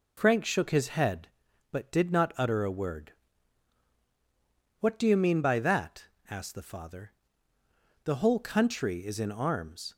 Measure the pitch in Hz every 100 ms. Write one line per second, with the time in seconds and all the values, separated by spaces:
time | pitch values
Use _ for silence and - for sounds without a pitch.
0 | _ - 214 226 - - - 151 131 156
1 | 131 87 - _ _ _ _ 139 - 165
2 | 175 175 165 - 123 107 101 95 95 78
3 | 78 _ _ _ _ _ _ _ _ _
4 | _ _ _ _ _ _ _ _ 220 220
5 | 226 196 180 165 143 120 135 185 82 -
6 | - _ - 101 - - - 92 82 90
7 | 107 _ _ _ _ _ _ _ _ _
8 | - 135 214 240 - 214 233 - 113 87
9 | 98 104 104 104 147 131 80 82 -